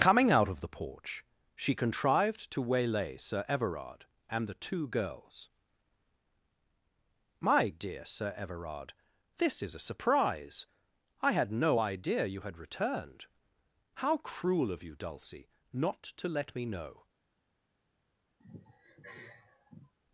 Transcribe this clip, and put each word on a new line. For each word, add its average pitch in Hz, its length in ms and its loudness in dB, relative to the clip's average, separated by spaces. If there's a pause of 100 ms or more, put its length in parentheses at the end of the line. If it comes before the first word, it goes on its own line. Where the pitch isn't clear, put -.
Coming 226 300 8
out 107 180 8
of 90 120 -6
the - 140 -10
porch, - 480 -10 (320)
she - 200 0
contrived 147 760 2
to - 120 -2
waylay 117 560 0
Sir 101 300 -2
Everard 87 580 -2 (260)
and 113 160 0
the 101 100 -10
two 165 300 -2
girls.' 104 640 -4 (1900)
My 202 300 4
dear 82 340 -6
Sir 101 320 -4
Everard, 85 580 -6 (440)
this - 240 0
is 90 140 -6
a - 120 -8
surprise! 113 800 0 (560)
I 269 120 4
had 127 180 2
no 127 280 4
idea 107 540 0
you 95 160 -4
had 87 100 -8
returned. 85 680 -4 (680)
How 302 200 2
cruel 175 560 0
of 87 120 -4
you, 80 120 -10
Dulcie, 76 540 -10 (240)
not 147 300 -2
to - 260 -8
let 147 260 -4
me 123 100 -2
know 87 380 -6 (3000)